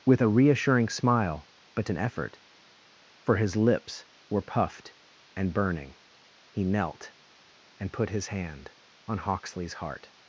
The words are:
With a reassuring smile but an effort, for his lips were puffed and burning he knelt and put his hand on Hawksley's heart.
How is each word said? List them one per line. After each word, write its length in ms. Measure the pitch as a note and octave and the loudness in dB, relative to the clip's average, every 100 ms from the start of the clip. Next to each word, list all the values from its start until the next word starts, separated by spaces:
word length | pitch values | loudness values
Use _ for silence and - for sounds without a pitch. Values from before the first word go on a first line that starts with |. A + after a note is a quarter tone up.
With 160 | - B2+ | 6 6
a 60 | A#2 | 6
reassuring 600 | A2 C#3+ C#3 - B2 A2+ | 6 6 4 2 2 2
smile 580 | - B2 A#2+ F#2+ D2+ - _ _ | 0 2 2 2 -4 -10 _ _
but 140 | - G#2+ | -6 -4
an 80 | E2 | -2
effort, 420 | A2+ - A#1+ - _ - _ _ _ _ _ _ | -4 -4 -8 -10 _ -20 _ _ _ _ _ _
for 120 | - | 0
his 200 | G2+ G#2+ | 2 2
lips 500 | G2+ A2+ A2 - - - _ _ | 2 2 2 -4 -18 -18 _ _
were 120 | G2+ | -4
puffed 520 | - - F2 - - - _ _ _ | -2 -2 -2 -4 -20 -20 _ _ _
and 180 | - F#2+ | -4 -2
burning 420 | E2+ G2 E2 C2+ - _ _ _ _ _ | 0 0 -2 -8 -18 _ _ _ _ _
he 120 | - | -4
knelt 500 | F#2+ G#2 E2+ - - _ _ _ _ _ _ _ | -2 0 -2 -8 -20 _ _ _ _ _ _ _
and 140 | G2+ | -10
put 160 | - A2 | -4 -4
his 200 | G#2+ - | -4 -6
hand 440 | G2 F2 C#2+ C#2+ _ _ _ - | -8 -8 -12 -18 _ _ _ -8
on 120 | G#2+ | -6
Hawksley's 540 | G2+ F#2 - F#2 F2 | -4 -4 -6 -10 -10
heart. 380 | - D#2+ C2+ - _ | -10 -12 -12 -16 _